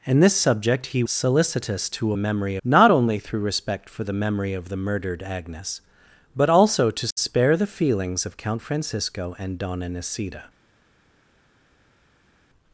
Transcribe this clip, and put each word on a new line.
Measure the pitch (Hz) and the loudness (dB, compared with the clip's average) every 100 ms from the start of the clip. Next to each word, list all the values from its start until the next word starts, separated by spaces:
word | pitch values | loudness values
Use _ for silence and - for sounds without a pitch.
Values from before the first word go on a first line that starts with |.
And | - 135 | 2 6
this | 190 | 6
subject | - - 107 107 127 - | 6 2 2 2 0 0
he | 127 117 | -2 -2
solicitous | - 131 139 160 127 - 95 - | 0 2 2 2 -2 -4 -4 -6
to | - 110 101 | -4 -2 0
memory, | 104 104 98 95 | 0 -2 -2 -4
not | 123 151 226 | 4 6 8
only | 156 117 104 | 6 4 0
through | - 110 | -4 -4
respect | 101 - - 98 - | -2 -4 -6 -6 -8
for | - | -8
the | 101 | -4
memory | 101 107 101 98 | -2 0 0 -2
of | 95 90 | -4 -6
the | 95 | -6
murdered | 98 104 92 85 | -2 -2 -4 -6
Agnes, | 95 92 82 80 95 - _ _ _ _ _ 131 | -6 -8 -8 -12 -12 -12 _ _ _ _ _ -2
but | 143 | 4
also | 170 208 - 117 | 6 6 4 0
to | - 117 - | 0 -6 -6
spare | - 127 127 165 | -2 2 4 2
the | 202 | 0
feelings | - 151 104 92 92 | 0 0 2 -2 -4
of | 98 - | -6 -6
Count | 110 113 | -6 -6
Francisco | - 151 156 107 - - 87 87 | -4 -6 -4 -6 -6 -6 -8 -6
and | 95 90 | -8 -6
Donna | 95 90 90 | -4 -4 -6
Nisida. | 90 85 - 98 - - _ _ _ _ _ _ _ _ _ _ _ _ _ _ _ _ _ _ _ _ _ _ | -6 -8 -8 -8 -10 -16 _ _ _ _ _ _ _ _ _ _ _ _ _ _ _ _ _ _ _ _ _ _